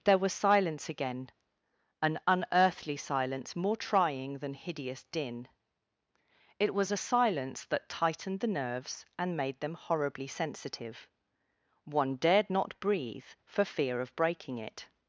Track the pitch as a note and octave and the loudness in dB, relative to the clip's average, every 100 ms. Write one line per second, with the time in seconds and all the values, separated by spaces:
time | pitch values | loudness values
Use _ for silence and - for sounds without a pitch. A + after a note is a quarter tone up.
0 | - F#3+ F#3+ - G3+ G3+ F#3 D3+ - D3+ | 6 4 4 2 4 4 4 -4 -8 -6
1 | C3 B2 C3 _ _ _ _ _ _ _ | -4 -6 -10 _ _ _ _ _ _ _
2 | D#3 D#3 - F#3 F3+ F3+ F#3 - D3+ C#3+ | 0 2 2 2 2 4 4 2 -8 -8
3 | - C#3 C3 C3+ - E3+ F#3+ A3 - G3+ | -2 -2 0 -4 -6 -4 -2 -2 2 2
4 | E3+ C3+ C3+ C#3 C#3+ C#3 - D3+ B2+ C3 | 2 0 -8 -6 -8 -8 -8 -8 -8 -8
5 | _ E3 C3 A#2+ B2+ _ _ _ _ _ | _ -6 -6 -8 -14 _ _ _ _ _
6 | _ _ _ _ _ _ G3+ F3+ F#3+ G3+ | _ _ _ _ _ _ 0 2 0 0
7 | - B3 A#3+ D#3+ C3 - - - _ - | 2 4 4 2 -4 -8 -4 -4 _ 0
8 | E3 D#3+ F#3+ F#3+ A#3 E3+ B2 B2 C3+ - | 0 0 -6 -2 -2 0 -2 -4 -6 -14
9 | - - F3+ E3 C3+ C3+ D3+ E3 - E3 | -14 -6 -4 -2 -2 -4 -6 -8 -2 0
10 | C#3+ C#3 C3+ - D3+ - C3+ - A#2 A2+ | 0 -4 -10 -4 -6 -4 -10 -10 -12 -12
11 | - _ _ _ _ _ _ _ - D3 | -20 _ _ _ _ _ _ _ -2 0
12 | C3+ C3 E3 G3 G#3 F#3+ - - G3 G3 | 2 2 6 6 4 0 0 -2 -2 0
13 | A#2+ A#2 - - _ - G3+ - C3+ B2 | -2 -8 -14 -20 _ 0 0 0 0 0
14 | B2+ - D#3+ F3 - B2 A2 - - _ | -4 0 0 0 -8 -8 -8 -14 -20 _